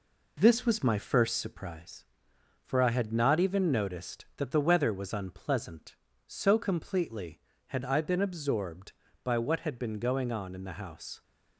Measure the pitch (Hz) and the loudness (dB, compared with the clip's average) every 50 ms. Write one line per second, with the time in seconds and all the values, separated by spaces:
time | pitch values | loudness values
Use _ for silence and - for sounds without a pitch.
0 | _ _ _ _ _ _ _ - 165 226 226 - - 240 214 - 135 123 107 98 | _ _ _ _ _ _ _ 6 6 6 6 6 2 0 0 2 2 2 2 2
1 | - - - 127 117 - - - - 107 - - - 90 82 82 82 - - - | 0 2 4 4 4 4 0 -6 -6 -8 -10 -8 -10 -10 -10 -10 -14 -16 -20 -20
2 | _ _ _ _ _ _ _ _ _ _ _ _ _ _ - 127 127 120 117 127 | _ _ _ _ _ _ _ _ _ _ _ _ _ _ 2 2 2 4 2 0
3 | 117 107 113 113 117 127 147 160 185 185 185 196 190 170 135 110 101 95 90 87 | -2 0 0 2 4 4 4 4 2 2 2 0 2 2 2 2 2 0 -2 -6
4 | - - - - - - - - 143 131 - 151 143 160 175 170 151 117 101 95 | -8 -10 -14 -16 -20 -20 -6 -6 -6 0 0 2 4 4 4 4 4 0 0 -2
5 | 98 - - 104 98 92 - - - - 175 156 - - 82 80 _ - - _ | -4 -4 -4 -4 -4 -6 -8 -10 -2 -2 -2 -2 -2 -6 -12 -14 _ -20 -20 _
6 | _ _ _ _ _ _ - - - 202 214 220 - - 180 165 - - - 185 | _ _ _ _ _ _ -14 -2 2 2 2 4 2 0 -2 -2 -2 -2 -2 -2
7 | 175 - 113 107 92 82 78 _ _ _ _ _ _ _ - 131 123 127 135 151 | -2 -2 -4 -8 -8 -8 -10 _ _ _ _ _ _ _ -6 -6 -2 0 -2 0
8 | 156 160 180 175 196 190 180 165 143 139 123 107 98 87 82 92 95 - _ _ | 0 0 0 0 0 -2 -4 -4 -2 0 0 0 0 -4 -6 -10 -16 -20 _ _
9 | _ _ _ _ _ 127 120 117 117 131 165 - - 160 127 117 127 113 110 104 | _ _ _ _ _ -2 0 0 0 0 -2 -2 -2 -6 -4 -4 -4 -4 -4 -2
10 | 113 123 131 135 131 120 117 107 95 90 92 92 95 95 82 85 101 87 82 - | -2 0 0 0 -2 -2 -2 -4 -4 -6 -8 -8 -8 -8 -8 -8 -8 -10 -10 -12
11 | - - - - _ _ _ _ _ _ _ | -14 -16 -16 -16 _ _ _ _ _ _ _